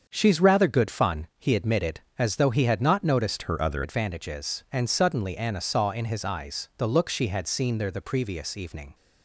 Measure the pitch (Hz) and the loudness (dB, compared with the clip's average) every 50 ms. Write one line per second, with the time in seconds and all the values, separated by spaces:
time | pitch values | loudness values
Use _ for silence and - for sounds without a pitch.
0 | _ _ - - - 214 180 151 180 196 190 202 202 147 - 127 113 - - - | _ _ -4 4 4 4 6 8 8 6 8 8 4 4 4 2 2 2 2 0
1 | 117 92 82 78 80 - _ _ - 147 120 101 87 110 113 101 85 82 78 - | 0 0 0 -4 -8 -10 _ _ 0 0 2 2 2 2 0 2 0 -2 -6 -8
2 | _ _ _ - 123 110 - - 147 135 107 143 127 117 113 101 120 151 185 202 | _ _ _ -2 -2 -2 2 2 2 2 4 2 2 2 2 2 2 2 2 2
3 | - 160 139 123 110 95 - - - - 82 - 80 78 71 69 69 69 - 120 | 2 2 2 2 2 -2 -4 -6 -4 -4 -2 0 0 0 0 -2 -6 -4 -4 -4
4 | 110 101 85 80 - - 76 73 - - - - _ _ - 127 123 113 - - | -4 -4 -6 -8 -8 -8 -8 -8 -6 -8 -8 -8 _ _ -4 -4 -2 -2 2 2
5 | 185 180 - 127 101 92 - - 113 117 104 87 - - - 123 104 101 98 117 | 2 2 2 0 -2 -4 -4 -4 -4 -4 -4 -4 -6 -2 0 0 0 0 -2 -4
6 | 113 110 113 104 - 98 95 80 71 73 - - - _ _ - 120 110 123 160 | -4 -4 -4 -4 -4 -6 -6 -6 -8 -10 -12 -12 -12 _ _ -4 -2 2 2 2
7 | 175 - - - 135 98 95 98 85 - - - 131 123 117 107 107 98 87 98 | 0 0 -2 -2 -2 -2 -2 -4 -4 -4 -4 -2 -2 -2 -2 -2 -2 -4 -4 -6
8 | - - - 131 123 104 92 80 73 - - 101 92 85 - 78 71 69 71 _ | -6 -4 -4 -2 -2 -2 -6 -6 -8 -8 -8 -8 -10 -10 -10 -12 -14 -14 -18 _
9 | _ _ _ _ | _ _ _ _